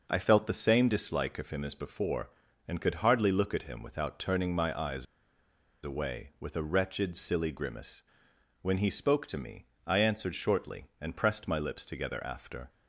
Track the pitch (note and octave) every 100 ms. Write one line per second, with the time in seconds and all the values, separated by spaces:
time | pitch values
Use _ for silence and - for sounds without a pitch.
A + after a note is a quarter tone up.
0 | _ F#2 - G#2+ - G2+ - A#2 B2 G#2
1 | - D2+ C#2 - D2+ D2 C#2+ - C#2+ -
2 | F#2+ C2 - _ _ _ - - A2 -
3 | A2+ B2 G#2 F#2+ G2+ E2+ - A1+ A1+ -
4 | D2 - - F#2 F2+ F2 E2 - D2+ C2+
5 | B1+ _ _ _ _ _ _ _ D2 C#2
6 | C#2+ A#1 G1+ _ D2+ E2 D#2 F#2 F#2+ -
7 | F#2+ E2+ - E2+ D#2+ C#2 C#2 A1 A1 -
8 | _ _ _ _ _ _ F#2 F#2+ G2+ -
9 | - C#3+ - D2 A#1+ G1+ _ _ - G2
10 | A2 G#2+ F#2 - - G2 - G1+ - _
11 | D#2+ - G#2+ - - D#2 D2 - - C2+
12 | C2+ B1+ - A#1 - B1+ B1 _